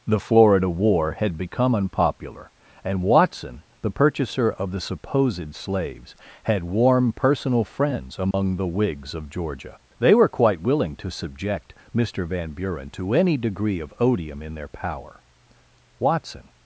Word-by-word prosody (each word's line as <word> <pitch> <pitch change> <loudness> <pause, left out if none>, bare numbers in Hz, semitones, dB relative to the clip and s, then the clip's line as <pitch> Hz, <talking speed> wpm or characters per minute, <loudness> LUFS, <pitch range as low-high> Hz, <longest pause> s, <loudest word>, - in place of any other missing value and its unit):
The 110 -1 +2
Florida 105 -4 +6
War 85 -3 +2
had 105 -7 -2
become 120 +8 0
unpopular; 95 -3 -2 0.3
and 95 -1 -3
Watson, 65 -8 +3 0.2
the - - -1
purchaser 135 -5 +2
of 95 -3 -5
the 95 -1 -5
supposed 90 - -2
slaves, 95 -10 -6 0.3
had 105 -5 0
warm 120 +6 +3
personal 130 -3 +1
friends 125 - -3
among 95 0 -1
the 95 0 -2
Whigs 85 -7 -3
of 80 -3 -9
Georgia. 75 -3 -8 0.2
They - - +7
were - - +6
quite - - +2
willing - - 0
to - - -9
subject 70 - -6 0.2
Mister 110 -5 -1
Van 85 -2 -5
Buren 85 -5 -6
to 95 +4 -5
any 175 -1 +4
degree 105 -5 -2
of 75 -3 -11
odium 85 - 0
in 80 0 -10
their 75 -2 -11
power. - - -9 0.8
Watson - - -2
95 Hz, 150 wpm, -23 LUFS, 80-115 Hz, 0.8 s, They